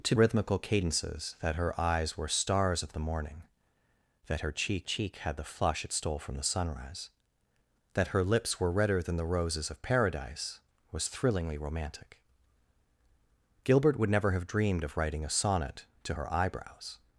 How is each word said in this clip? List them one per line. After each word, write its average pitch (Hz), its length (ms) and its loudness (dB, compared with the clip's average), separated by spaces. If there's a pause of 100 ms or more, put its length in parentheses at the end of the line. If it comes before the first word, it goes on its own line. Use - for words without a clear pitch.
To - 100 4
rhythmical 110 420 4
cadences 80 840 -2
that 80 140 0
her 85 220 -2
eyes 82 380 0
were 78 140 -6
stars 95 520 2
of - 120 -12
the 78 120 -2
morning, 78 360 -4 (840)
that 80 140 -2
her 78 120 -4
cheek - 360 -4
cheek - 340 -4
had 76 220 -4
the 76 80 -8
flush - 400 -2
it - 80 -6
stole 78 240 -2
from - 180 -8
the 69 80 -6
sunrise, 78 680 -4 (840)
that 95 140 2
her 95 140 2
lips 107 380 0
were 90 100 2
redder 98 320 2
than 87 140 -2
the 82 80 0
roses 82 460 -2
of 80 120 -12
Paradise, 85 760 -2 (320)
was - 160 -4
thrillingly 85 480 0
romantic. 76 680 -8 (1400)
Gilbert 135 340 6
would 110 120 4
never 104 220 4
have 90 140 0
dreamed 101 380 2
of 76 140 -4
writing 78 260 0
a 73 60 -6
sonnet 87 560 0 (180)
to 78 120 -4
her 73 200 -4
eyebrows. - 680 -4 (200)